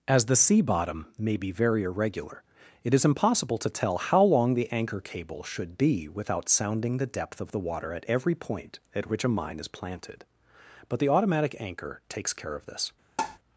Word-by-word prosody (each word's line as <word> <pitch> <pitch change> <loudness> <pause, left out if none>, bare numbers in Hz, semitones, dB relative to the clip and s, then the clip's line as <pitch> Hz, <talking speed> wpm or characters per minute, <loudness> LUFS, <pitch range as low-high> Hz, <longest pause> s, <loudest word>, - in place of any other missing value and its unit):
As 130 -4 +6
the 130 +2 +3
sea 205 - +8
bottom 85 - -2
may 110 -1 -1
be 95 -1 -5
very 110 +2 +2
irregular, 100 +3 -4 0.4
it - - -1
is 135 - +6
impossible 150 - +3
to - - -2
tell 90 -1 -2
how 185 +3 +5
long 125 -10 +5
the 120 -2 -1
anchor 115 -3 -3
cable 90 -3 -11
should 85 0 -8
be 115 - +2
without 100 0 -5
sounding 110 +4 +3
the 135 - -1
depth 125 - -7
of - - -9
the - - -3
water 80 - -5
at 85 - -9
every 130 +9 +1
point - - -9 0.2
at 100 - -3
which 110 0 -2
a 130 - +2
mine 110 -4 -3
is - - -8
planted. 90 -1 -12 0.6
But 120 - -3
the 140 - +3
automatic 160 -3 +3
anchor 95 -7 -10
takes - - -3
care - - -9
of - - -12
this. - - -4
115 Hz, 195 wpm, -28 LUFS, 95-135 Hz, 0.6 s, sea